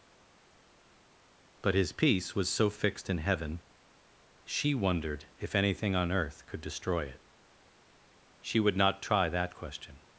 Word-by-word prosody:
But 95 - +2
his 95 -5 +2
peace 95 - +2
was 95 -2 +1
so 105 +2 +4
fixed 105 -2 -2
in 90 -3 0
heaven, 85 -1 -1 0.8
she 145 0 +1
wondered 80 - -1
if - - -7
anything 100 0 +2
on 90 -1 +1
earth 80 -5 -2
could - - -9
destroy 85 -4 -3
it? 65 -1 -14 1.2
She 115 - 0
would 105 -3 +3
not 95 0 +4
try 95 -6 +3
that 90 +1 -2
question. - - -12
95 Hz, 135 wpm, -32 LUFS, 85-100 Hz, 1.2 s, so